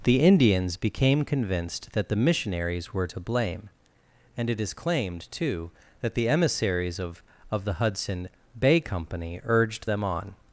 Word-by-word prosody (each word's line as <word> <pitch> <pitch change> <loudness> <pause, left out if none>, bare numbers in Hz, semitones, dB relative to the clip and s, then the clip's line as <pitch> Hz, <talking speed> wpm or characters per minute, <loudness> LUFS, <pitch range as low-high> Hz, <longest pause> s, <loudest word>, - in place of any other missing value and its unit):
The 125 +1 +5
Indians 105 - +6
became 135 +8 +3
convinced 95 - -3
that - - -1
the 110 - 0
missionaries 90 - 0
were 95 -2 -2
to 90 - -8
blame, 105 +1 -3 0.7
and 120 0 -2
it 115 -2 -1
is 105 - -2
claimed, 110 - -3
too, 85 0 -4 0.3
that - - -2
the 115 -1 +1
emissaries 95 - +1
of 85 -1 -8 0.3
of 105 -3 -2
the 100 -1 -2
Hudson 95 -2 -2 0.3
Bay 140 +7 +6
Company 85 - -7
urged 115 -1 +2
them 105 -2 -1
on. 95 +1 -4
105 Hz, 155 wpm, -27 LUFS, 90-120 Hz, 0.7 s, Indians